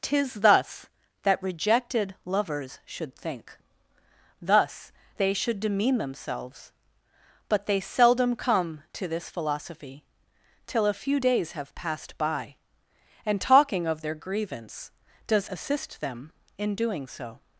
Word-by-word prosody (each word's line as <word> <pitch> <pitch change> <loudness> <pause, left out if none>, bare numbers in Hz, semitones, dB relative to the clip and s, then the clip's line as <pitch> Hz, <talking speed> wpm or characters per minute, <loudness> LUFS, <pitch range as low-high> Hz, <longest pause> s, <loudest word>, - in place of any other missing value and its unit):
'Tis 280 -2 0
thus 210 -1 +5 0.3
that 195 -1 +3
rejected 210 +3 +1
lovers 160 -8 -3
should 150 -6 -8
think, 150 -8 -9 0.8
thus - - +3 0.3
they 195 0 +2
should 205 +2 -1
demean 215 +5 +1
themselves; 135 - -7 0.8
but 205 -1 +1
they 200 -2 +1
seldom 245 +4 +5
come 175 - 0
to 185 - -5
this 165 +1 -5
philosophy 150 -3 -6 0.6
till 225 -4 +1
a 210 - +3
few 275 +9 -1
days 255 - +2
have 145 -3 -8
passed 155 -2 -6
by, 155 -2 -3 0.7
and 210 -2 0
talking 260 - +6
of 160 -1 -1
their 155 0 -4
grievance 185 - -6 0.4
does 210 -2 +2
assist 280 +10 -5
them 130 +4 -7 0.3
in 210 0 -1
doing 205 -10 -2
so. 125 0 -11
195 Hz, 125 wpm, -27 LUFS, 155-220 Hz, 0.8 s, talking